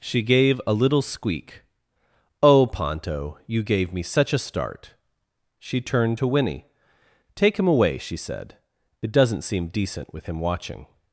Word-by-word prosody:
She 120 Hz, -2 st, -1 dB
gave 130 Hz, +3 st, +5 dB
a 110 Hz, -, +1 dB
little 135 Hz, +6 st, +3 dB
squeak. -, -, -6 dB, 0.8 s
"Oh, 140 Hz, -2 st, +9 dB
Ponto! 75 Hz, -7 st, -6 dB
You 115 Hz, -1 st, -2 dB
gave 95 Hz, -4 st, -1 dB
me 90 Hz, -, -4 dB
such 140 Hz, -, +1 dB
a 140 Hz, -, +2 dB
start." -, -, -8 dB, 0.6 s
She 130 Hz, -, -4 dB
turned 115 Hz, -2 st, 0 dB
to 130 Hz, -, -1 dB
Winnie. 125 Hz, -, -1 dB, 0.7 s
"Take 205 Hz, +1 st, +3 dB
him 195 Hz, -, +2 dB
away," 115 Hz, -, +3 dB
she -, -, -9 dB
said. -, -, -10 dB, 0.4 s
"It 110 Hz, -, -4 dB
doesn't 120 Hz, -5 st, +3 dB
seem 90 Hz, -4 st, -3 dB
decent 95 Hz, +2 st, -6 dB
with -, -, -14 dB
him 80 Hz, -2 st, -7 dB
watching." 90 Hz, +1 st, -5 dB
115 Hz, 155 wpm, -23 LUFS, 90-135 Hz, 0.8 s, Oh